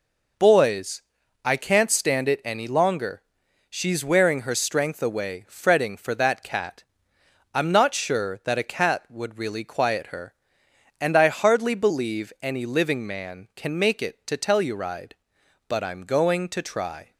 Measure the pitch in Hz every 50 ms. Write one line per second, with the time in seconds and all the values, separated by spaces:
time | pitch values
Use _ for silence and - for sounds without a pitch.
0 | _ _ _ _ _ _ _ _ 185 214 220 196 147 117 104 98 95 - - -
1 | _ _ _ _ _ _ _ _ - 127 135 135 - - 196 208 226 220 - -
2 | - 160 135 131 131 139 143 139 - 117 113 110 113 117 127 156 175 190 190 151
3 | 127 98 92 - _ _ _ _ _ _ _ _ _ _ - - - 185 180 151
4 | 135 139 165 185 185 175 151 131 113 131 120 - - - - 147 143 156 151 -
5 | 135 117 107 107 101 98 92 90 104 _ - - - 190 175 156 127 107 98 -
6 | - - 117 107 127 131 127 _ - - - 104 90 85 - - _ _ _ _
7 | _ _ _ _ _ _ _ _ _ _ - 131 147 165 180 208 254 285 - -
8 | - - 143 113 101 98 95 - _ 123 120 120 120 - - - 180 170 135 -
9 | _ _ 117 117 117 113 110 110 113 107 104 113 110 - - - 127 120 113 95
10 | 85 - - 87 87 - _ _ _ _ _ _ _ _ _ _ _ _ _ _
11 | 147 151 160 160 160 156 - - - 214 226 233 226 240 233 196 214 208 170 135
12 | 123 113 110 107 107 - - _ - 135 135 127 120 117 127 156 170 151 143 127
13 | 113 104 98 95 95 92 92 92 101 _ _ - - 151 151 170 196 220 220 -
14 | 123 95 - _ _ - 147 143 - - 208 214 190 135 110 98 95 90 90 87
15 | - - - _ _ _ _ _ _ _ _ _ _ _ 120 110 101 92 90 92
16 | 90 - 127 143 165 175 175 175 180 180 - 180 - - - 113 92 87 80 76
17 | - _ _